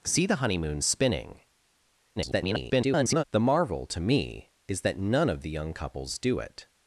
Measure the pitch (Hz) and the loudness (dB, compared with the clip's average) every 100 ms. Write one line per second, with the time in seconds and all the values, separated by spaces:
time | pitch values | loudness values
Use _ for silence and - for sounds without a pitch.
0 | - - 190 175 127 90 80 76 - - | 0 0 2 2 2 0 0 -2 0 2
1 | 131 67 80 - _ _ _ _ _ _ | 2 2 -6 -18 _ _ _ _ _ _
2 | _ - - 98 87 107 120 131 131 135 | _ -6 0 0 0 -2 2 2 4 2
3 | 123 156 151 107 120 151 151 71 62 - | 2 2 2 2 4 2 2 -4 -6 -4
4 | 90 135 64 53 - _ - 95 101 73 | 2 2 0 -10 -18 _ -8 -2 -2 -2
5 | 98 131 156 73 78 76 78 80 69 - | 0 2 2 0 -4 -6 -6 -6 -8 -8
6 | 65 - 127 123 - - - _ | -8 -2 0 -2 -4 -14 -20 _